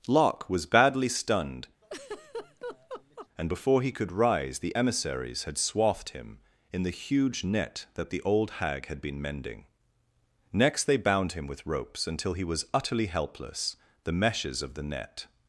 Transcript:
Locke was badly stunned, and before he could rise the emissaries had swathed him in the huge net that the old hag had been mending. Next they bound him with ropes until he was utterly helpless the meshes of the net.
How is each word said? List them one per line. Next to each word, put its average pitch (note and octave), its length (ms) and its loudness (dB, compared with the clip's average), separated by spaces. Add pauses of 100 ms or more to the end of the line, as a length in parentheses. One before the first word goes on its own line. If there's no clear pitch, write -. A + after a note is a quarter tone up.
Locke C#3 420 4
was F2+ 160 0
badly C3 420 6
stunned, C#2+ 600 -2 (1700)
and D#3+ 100 -2
before C3 340 4
he C3 80 0
could G2 220 -4
rise F2 460 2
the - 180 -4
emissaries B1+ 720 -2
had D2 120 -6
swathed - 520 2
him A1 300 -12 (340)
in F#2 100 0
the F2+ 80 0
huge C3+ 540 0
net F#2+ 500 -2
that E2+ 160 -6
the F2 120 -2
old G#2 280 2
hag C#2+ 360 -4
had C#2+ 140 -8
been C#2+ 200 -6
mending. C2+ 440 -6 (880)
Next B2 320 4
they C#3+ 120 4
bound G2 360 2
him D2+ 140 -6
with C#2 180 -8
ropes D2+ 420 -4
until E2+ 260 -2
he F2+ 120 -4
was E2 300 -2
utterly A#2 320 0
helpless - 720 -4 (260)
the E2 100 -2
meshes F2 500 0
of C2 120 -8
the D2 80 -6
net. D2 440 -8 (220)